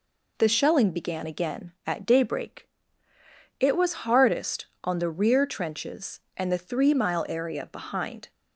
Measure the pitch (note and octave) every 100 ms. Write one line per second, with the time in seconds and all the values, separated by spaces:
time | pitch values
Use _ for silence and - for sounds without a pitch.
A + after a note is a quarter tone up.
0 | _ _ _ _ A3 - C#4+ E4 G#3 E3
1 | E3 D#3+ D#3+ D#3 E3 - F3 _ - D#3
2 | - C4 B3+ - - - _ _ _ _
3 | _ _ - - _ _ C#4+ D#4 F4+ -
4 | A3+ A#3+ B3+ F3 - - - _ - F3
5 | E3+ D#3+ G#3+ C4 C#4 - E3 D#3 F3+ F3
6 | - - _ - F#3 F3+ - B3 C#4 C#4+
7 | G3+ F3 - E3 E3 D3 - - - F#3+
8 | - G3+ - _ _